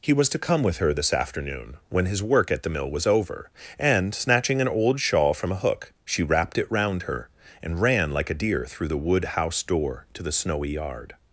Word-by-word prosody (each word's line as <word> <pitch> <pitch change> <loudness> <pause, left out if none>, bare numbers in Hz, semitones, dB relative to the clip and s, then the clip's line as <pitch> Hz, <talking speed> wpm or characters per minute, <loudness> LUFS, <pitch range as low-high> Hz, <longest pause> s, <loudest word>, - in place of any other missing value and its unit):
He 150 - +4
was 145 -1 +4
to - - -2
come 165 -4 +1
with 95 -8 +1
her 75 - +2
this 75 +1 +1
afternoon, 70 -3 -4
when 90 0 +1
his 100 +1 -2
work 105 - +4
at - - -1
the - - -3
mill 70 -4 -4
was 75 +1 -3
over," 105 -5 +1 0.3
and, 95 +3 +3
snatching 125 +2 +3
an 130 - +3
old 125 +3 +2
shawl 75 - +3
from 90 - -4
a 95 - -3
hook, 95 - -2
she - - 0
wrapped - - +1
it - - -1
round 105 -4 0
her, - - -6 0.3
and 85 +3 -5
ran 110 - +4
like 70 +2 -2
a 80 - -2
deer 105 +6 -1
through 85 - -6
the 75 -1 -2
wood 90 +5 +1
house 85 0 -1
door - - -3
to - - -11
the - - -5
snowy 75 -1 -1
yard. 75 -3 -8
90 Hz, 230 wpm, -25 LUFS, 75-110 Hz, 0.3 s, He